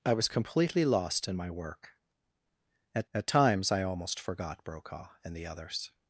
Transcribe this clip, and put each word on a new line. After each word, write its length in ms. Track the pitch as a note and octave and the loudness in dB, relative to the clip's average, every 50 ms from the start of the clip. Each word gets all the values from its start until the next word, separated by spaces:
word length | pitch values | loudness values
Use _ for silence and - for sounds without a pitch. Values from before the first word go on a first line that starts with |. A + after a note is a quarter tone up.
| _ | _
I 100 | B2 A#2 | 2 2
was 140 | A2+ A2 | 2 2
completely 560 | - - A#2+ A2 - - D#3+ E3 - - F3 D#3+ | 0 0 0 -2 2 2 2 2 4 2 2 4
lost 440 | C#3+ A#2+ F#2+ F2+ F2 - - - | 4 4 2 2 0 -4 -4 -4
in 80 | G2 F#2 | -4 -4
my 160 | F2+ F2 F2+ | -4 -4 -4
work. 400 | E2+ F2 E2 D#2 D#2 _ - - _ _ _ _ _ _ _ _ _ _ _ _ _ _ _ _ _ _ _ _ _ | -6 -6 -8 -8 -10 _ -18 -20 _ _ _ _ _ _ _ _ _ _ _ _ _ _ _ _ _ _ _ _ _
At 120 | A2+ - _ - | -4 -4 _ -4
at 120 | A2 G2+ | -4 -2
times 460 | - - D3 C#3+ B2 G#2 F#2+ F#2 - | 4 6 6 6 8 6 4 2 2
I 100 | G#2 F#2+ | 2 2
almost 380 | F#2+ F#2 F#2 F2+ E2+ - - - | 2 0 -2 -4 -4 -6 -8 -6
forgot 420 | - - F2+ E2+ F2+ D#2+ D#2 - | -6 -6 -6 -4 -6 -6 -8 -8
Brokaw 460 | _ - D#2+ D#2 - - D#2+ D#2 E2+ F2+ - _ _ | _ -12 -12 -10 -10 -12 -12 -12 -12 -14 -20 _ _
and 100 | F#2 E2+ | -10 -8
the 120 | E2 E2 | -8 -8
others. 460 | E2 E2 E2 E2 - - - - - _ _ _ | -8 -8 -10 -10 -8 -8 -8 -8 -10 _ _ _